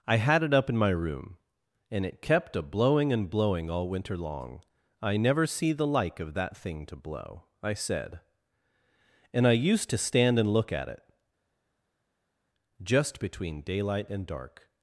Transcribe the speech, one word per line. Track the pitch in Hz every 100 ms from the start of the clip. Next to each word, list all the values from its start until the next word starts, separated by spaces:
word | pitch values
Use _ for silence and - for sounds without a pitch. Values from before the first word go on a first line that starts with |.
| -
I | 113
had | 120 160
it | 160
up | 139 135
in | 117
my | 104
room, | 87 82 69 - 92 _ _ _ _ _
and | 104
it | 95 -
kept | - 165 -
a | 92
blowing | 73 98 123 147 147
and | 117 92
blowing | 104 107 90 82
all | 87 90
winter | 92 95 90
long, | 82 73 62 64 _ _ _ _
I | 107 104
never | 120 147 160
see | - 160
the | 151 147
like | 143 90 -
of | 80
that | 82 92
thing | - 98 78 76
to |
blow | 71 78 71 50 87 _ _
I | 104
said | 101 - 87 53 - _ _ _ _ _ _ _ _ _ _ _
And | 120 123
I |
used | 117 156 220 -
to | 113
stand | - 127 123 117
and | 107
look | 107 107
at | 76 65
it, | - _ _ _ _ _ _ _ _ _ _ _ _ _ _ _ _ _ _
just | 95 127 147 -
between | 98 - 90 76
daylight | 73 95 101 101 104
and | 101 92
dark. | 71 64 - _ _